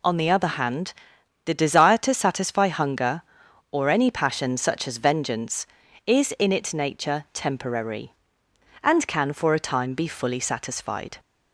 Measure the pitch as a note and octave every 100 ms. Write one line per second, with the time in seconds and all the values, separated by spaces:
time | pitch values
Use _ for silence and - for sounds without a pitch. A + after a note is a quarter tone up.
0 | F3 E3+ D#3+ F#3+ F3 D3+ B2+ C3+ F#3 -
1 | - _ _ _ - D#3+ D#3 D#3+ E3 A3+
2 | - C4 G3 - F#3+ - G3 D#3 C#3+ C3
3 | B2 D#3 _ _ - _ _ C#3+ C#3 F#3
4 | B3+ - C#3 - C3 B2+ - - - A#2
5 | C#3+ D#3 C#3 A2+ A#2 - - _ _ -
6 | - B3+ C#4+ - G3+ F#3+ - D#3 C#3+ -
7 | - D3 C#3+ - C#3+ C3+ B2+ A#2+ A2+ G#2+
8 | B2 _ _ _ _ _ _ - C#4+ E4
9 | - D#3 C#3 D3 D#3+ D#3 - C3 B2+ C3
10 | E3 - B2 B2+ - B2 - - - G#2
11 | - - _ _ _